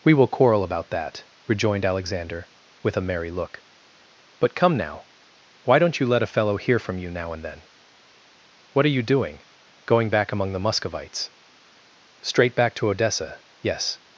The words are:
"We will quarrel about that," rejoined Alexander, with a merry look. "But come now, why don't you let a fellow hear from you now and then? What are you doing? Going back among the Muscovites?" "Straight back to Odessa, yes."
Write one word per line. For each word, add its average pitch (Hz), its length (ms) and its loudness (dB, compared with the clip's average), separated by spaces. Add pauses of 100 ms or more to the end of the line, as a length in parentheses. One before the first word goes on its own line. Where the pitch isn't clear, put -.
"We 156 100 6
will 135 140 6
quarrel 113 360 4
about 85 260 -6
that," 80 360 -6 (220)
rejoined 104 380 0
Alexander, 90 640 -4 (340)
with 104 160 -2
a 101 40 0
merry 87 280 -4
look. 87 340 -8 (760)
"But - 160 0
come 180 200 4
now, 76 300 -6 (580)
why 123 140 6
don't 170 220 2
you 139 80 2
let 120 160 2
a 104 40 -2
fellow 104 300 0
hear 120 220 0
from 95 180 -6
you 87 140 -8
now 85 220 -8
and 80 120 -10
then? 78 200 -12 (1080)
What 139 120 2
are 151 40 4
you 131 140 0
doing? 110 400 -2 (440)
Going 117 220 2
back 104 220 0
among 98 220 -2
the 92 60 -4
Muscovites?" 85 720 -6 (920)
"Straight 123 340 0
back 120 200 0
to 110 140 -2
Odessa, 98 520 -4 (200)
yes." - 380 -6 (200)